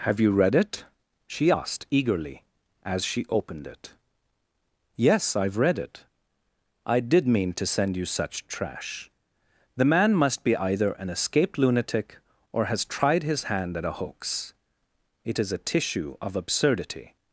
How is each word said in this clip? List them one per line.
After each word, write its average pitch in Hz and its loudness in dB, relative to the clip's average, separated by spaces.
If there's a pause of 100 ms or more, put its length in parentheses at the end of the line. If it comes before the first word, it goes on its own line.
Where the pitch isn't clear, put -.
"Have 104 0
you 107 4
read 98 4
it?" - 0 (420)
she 160 0
asked, - -2
eagerly, 95 0 (400)
as 95 -2
she - -4
opened 85 -4
it. - -16 (1000)
"Yes, 160 2
I've 98 0
read 143 2
it. - -10 (840)
I 120 2
did 123 4
mean 95 2
to 95 -2
send 98 0
you 90 -2
such - -6
trash. - -10 (640)
The 127 2
man 180 6
must 143 0
be 117 4
either 98 2
an 95 -8
escaped 147 -2
lunatic 120 0 (340)
or 110 0
has 104 -2
tried 156 0
his 147 -2
hand 92 -2
at 82 -4
a 82 -2
hoax. - -8 (720)
It 113 -2
is 98 0
a 92 -2
tissue 82 -4
of 98 -6
absurdity." - -2 (180)